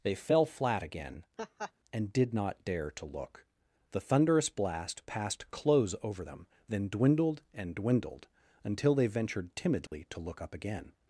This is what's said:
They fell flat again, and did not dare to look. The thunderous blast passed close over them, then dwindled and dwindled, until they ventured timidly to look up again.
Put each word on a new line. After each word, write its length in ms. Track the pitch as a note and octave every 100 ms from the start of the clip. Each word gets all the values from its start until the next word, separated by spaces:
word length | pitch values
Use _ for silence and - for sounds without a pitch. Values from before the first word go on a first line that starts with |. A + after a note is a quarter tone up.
They 120 | G#2
fell 300 | F#2+ - D#3+
flat 360 | D#3+ - B2+ G#2
again, 440 | D#2+ E2+ C#2+ - - - A3 _ G#3+ _ _
and 220 | A#2 G#2
did 200 | C3 B2
not 300 | A2+ G2+ -
dare 260 | - F2 D2+
to 140 | - D2+
look. 400 | C#2+ - - _ _ _ _ _
The 80 | G2
thunderous 500 | - C#3 D#3 D#3+ C#3+
blast 560 | - F#2+ E2 E2+ - -
passed 440 | A2 G#2 - -
close 440 | - D3 D3 G#2 G#2
over 220 | A2 G2
them, 240 | D#2 C#2+ - _ -
then 200 | G#2 G2
dwindled 540 | G#2 C3 D#3 E3 D3+ _
and 200 | - F2+
dwindled, 540 | E2+ G#2 B2 C#2+ C2 - _ _ _
until 300 | G#2 G2+ C#3+
they 120 | C#3 A#2+
ventured 500 | A2 A2 G#2 F2+ -
timidly 500 | C3+ G2 - D2+ -
to 100 | -
look 220 | E2+ -
up 120 | -
again. 380 | E2+ G2+ G#2 - _